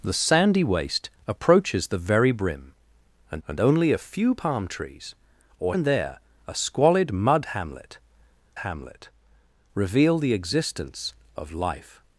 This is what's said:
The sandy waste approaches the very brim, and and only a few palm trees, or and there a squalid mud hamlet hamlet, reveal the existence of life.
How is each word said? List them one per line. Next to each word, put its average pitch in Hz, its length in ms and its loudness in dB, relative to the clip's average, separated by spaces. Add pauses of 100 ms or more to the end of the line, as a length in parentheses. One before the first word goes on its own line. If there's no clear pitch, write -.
The 92 100 -2
sandy 185 500 4
waste 87 480 -2 (160)
approaches 165 600 2
the 98 100 -4
very 107 320 2
brim, 82 420 -4 (560)
and 78 160 -8
and 76 140 -8
only 151 320 4
a - 80 2
few 240 340 -2
palm 127 340 -4
trees, - 460 -12 (460)
or - 160 -2
and 175 140 0
there 95 340 -2 (280)
a - 80 -12
squalid 165 580 2
mud 127 400 2
hamlet 82 460 -10 (640)
hamlet, 78 480 -10 (640)
reveal 131 420 2
the 143 160 0
existence 92 800 -4 (240)
of 78 160 -10
life. 85 500 -6 (160)